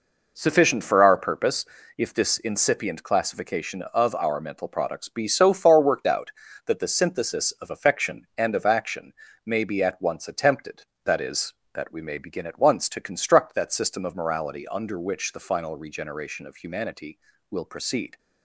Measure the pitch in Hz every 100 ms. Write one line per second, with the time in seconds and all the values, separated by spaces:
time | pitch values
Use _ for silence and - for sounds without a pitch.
0 | _ _ _ - 156 180 160 120 - 98
1 | 98 92 - 80 123 - - - - -
2 | 110 - 107 - 113 101 - 117 104 82
3 | - 98 - - - 87 - 95 - 113
4 | 117 - 80 71 78 71 87 - 67 -
5 | - - 107 - 185 185 165 160 139 127
6 | 90 65 - - - - - 104 87 -
7 | 175 175 113 82 - - 85 82 147 -
8 | - - _ - 113 101 101 110 - -
9 | 67 _ - _ - 113 107 98 92 -
10 | 87 80 - 78 143 127 - - _ _
11 | - 80 65 71 - _ _ - 69 80
12 | 78 73 78 90 85 - 143 139 - 110
13 | - 87 - 160 - - 85 - 110 -
14 | 92 87 82 80 73 71 73 98 110 92
15 | 90 92 - 95 - 87 80 76 78 73
16 | 76 73 73 - 71 - 87 92 107 -
17 | 78 - _ _ _ 92 78 76 - 127
18 | 82 - _ _